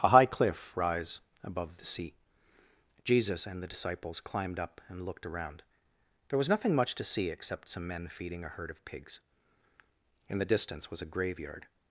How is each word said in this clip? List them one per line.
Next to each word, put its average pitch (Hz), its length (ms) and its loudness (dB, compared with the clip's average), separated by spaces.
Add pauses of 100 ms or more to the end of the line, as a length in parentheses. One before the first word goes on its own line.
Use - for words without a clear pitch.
A - 60 6
high 131 160 12
cliff - 500 0
rise 85 440 0 (240)
above 87 340 -6
the - 80 -18
sea. - 300 -2 (880)
Jesus 104 420 4
and 92 160 -8
the 90 60 -8
disciples 85 520 -4
climbed 92 380 -4
up 87 320 -8
and 90 160 -10
looked 92 220 -8
around. 82 340 -8 (680)
There 139 80 0
was 139 120 2
nothing 208 240 2
much 127 220 4
to - 80 -6
see 92 260 0
except - 400 -6
some 87 180 -6
men 87 200 -6
feeding 87 360 -8
a 80 60 -8
herd 82 220 -8
of - 120 -16
pigs. - 360 -12 (1080)
In 101 120 -4
the 98 60 2
distance 92 440 0
was 85 140 -8
a 80 80 -12
graveyard. 82 560 -6 (240)